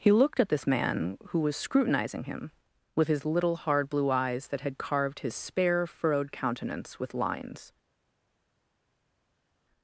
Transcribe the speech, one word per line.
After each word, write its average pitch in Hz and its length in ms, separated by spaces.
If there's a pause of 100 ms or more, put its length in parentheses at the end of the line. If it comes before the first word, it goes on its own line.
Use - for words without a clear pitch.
He 202 100
looked 240 280
at 214 100
this - 160
man, 135 600
who 170 140
was 151 140
scrutinizing 143 680
him - 300 (420)
with 160 140
his 147 180
little 170 300
hard 143 340
blue 143 220
eyes 127 340
that 139 140
had 139 180
carved 139 420
his 120 140
spare, 175 540
furrowed 143 440
countenance - 680
with - 160
lines. - 560 (2000)